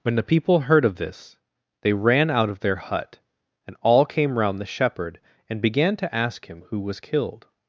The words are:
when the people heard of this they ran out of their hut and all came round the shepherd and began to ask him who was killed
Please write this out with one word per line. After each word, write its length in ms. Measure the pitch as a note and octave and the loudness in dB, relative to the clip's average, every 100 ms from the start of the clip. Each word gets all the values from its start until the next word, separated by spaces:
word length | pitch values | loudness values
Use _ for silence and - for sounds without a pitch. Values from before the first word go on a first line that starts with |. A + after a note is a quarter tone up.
when 120 | D#3+ | 0
the 80 | A#2 | -2
people 380 | - E3 - F3 | 2 0 2 0
heard 220 | B2+ D#3 | 4 4
of 120 | B2 | 4
this 420 | F#2 E2+ - - _ _ _ _ _ | -2 -10 -10 -20 _ _ _ _ _
they 120 | G#2+ | 0
ran 360 | G2+ A2 C3 D#3+ | 2 2 2 2
out 200 | B2+ G#2+ | 2 0
of 100 | G2 | 0
their 180 | G2+ F#2+ | -2 -2
hut 420 | - G2 - - _ _ _ _ - | -4 -6 -6 -20 _ _ _ _ -20
and 80 | - | -2
all 240 | A#2 A#2+ | 4 4
came 340 | D3 - C#3+ A#2+ | 4 0 0 0
round 200 | G#2 G2 | 0 -2
the 60 | |
shepherd 540 | G2+ - B2+ - E2+ E2 _ _ _ | -8 -2 -2 -2 -10 -10 _ _ _
and 140 | A2 | -2
began 340 | A2 B2 E3+ G#3+ | 0 2 0 -2
to 160 | F#3+ | -6
ask 340 | A2+ A#2 - - | -4 -6 -6 -18
him 160 | E2+ - | -20 -10
who 100 | G#2 | -8
was 200 | G2+ G2 | -6 -10
killed 480 | - D3+ G#2 G#2+ _ _ | -6 -4 -4 -10 _ _